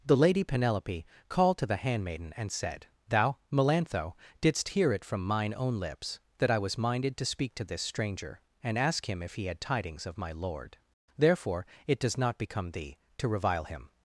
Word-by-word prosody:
The 145 -4 +7
lady 185 +7 +7
Penelope 110 - 0 0.2
called 185 0 +5
to - - 0
the 105 - +1
handmaiden 90 - -3
and 105 -4 -5
said, - - -4 0.2
'Thou, 135 +1 +4
Melantho, 135 - +2 0.3
didst 160 -1 +4
hear 200 -1 +4
it 95 - -2
from 100 -4 -4
mine 105 +1 0
own 130 -4 -1
lips 90 -5 -6 0.2
that 130 - +4
I 115 - +5
was 95 -3 -2
minded 125 +3 0
to 135 - -3
speak 130 -1 -1
to - - -5
this - - -4
stranger 105 -4 -4 0.2
and 115 0 0
ask 160 +4 +2
him 95 -5 -4
if 85 - -9
he 105 - -5
had 90 -2 -6
tidings 95 - -3
of 90 - -10
my 90 -5 -6
lord. 80 -5 -7 0.4
Therefore, 150 - +4 0.2
it 140 -5 +2
does 125 -4 0
not 125 -2 +1
become 100 -5 -5
thee 75 -3 -9 0.2
to 130 - +1
revile 90 -7 +1
him.' - - -12
110 Hz, 195 wpm, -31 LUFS, 90-135 Hz, 0.4 s, The